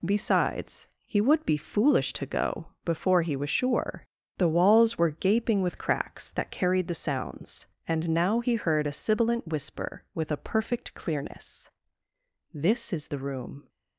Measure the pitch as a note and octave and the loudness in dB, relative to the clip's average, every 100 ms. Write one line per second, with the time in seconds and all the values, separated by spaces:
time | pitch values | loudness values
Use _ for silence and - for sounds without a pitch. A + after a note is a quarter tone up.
0 | E3 G3+ - F#3 C#3 B1 - - - _ | 0 -2 2 2 2 -2 -8 -14 -20 _
1 | _ G3+ A3+ D#4 - D3+ - - C4 F#3 | _ 0 4 2 2 -2 0 2 4 4
2 | C3 - C3+ - B1+ - - _ - D#3+ | 0 -6 -4 -2 -2 -4 -10 _ -4 -2
3 | F#3 F#3 E3 C3+ C#3+ - B3+ A3+ - - | 2 2 2 -2 -2 -2 0 0 -2 -8
4 | - _ _ - F3 E3 F#3 A3 A3+ - | -18 _ _ 0 2 4 6 6 4 4
5 | E3+ D3+ F#3 A3+ A#3 G#3 F3+ - - C3 | 0 2 2 2 2 2 0 -2 -2 -2
6 | - - - - - - F3+ F#3 F3 E3+ | -2 -8 -6 -4 -6 -2 0 2 0 -4
7 | - C3+ D2+ - - - - _ - D#3+ | -2 -2 -4 -10 -12 -14 -14 _ -2 -2
8 | D#3+ E3 F#3 A#3 A#3 A#3 - D#3 D3 - | 2 2 2 0 0 0 0 0 0 -2
9 | - G#3+ A3+ A#3 - D#3 - - - - | 0 2 2 0 -2 -2 -2 -4 -6 -8
10 | _ - D#3 D3 - A3 - A#3+ - - | _ -6 -2 -4 0 -2 0 -4 -4 -8
11 | - D3+ C#3+ - - - - _ _ _ | -4 -4 -4 -10 -12 -14 -18 _ _ _
12 | _ _ _ _ _ D3+ D#3+ G#3+ - D#3+ | _ _ _ _ _ 0 2 2 0 -4
13 | - C#3 C#3 C3+ - A#2 _ _ _ | -4 -4 -4 -4 -6 -10 _ _ _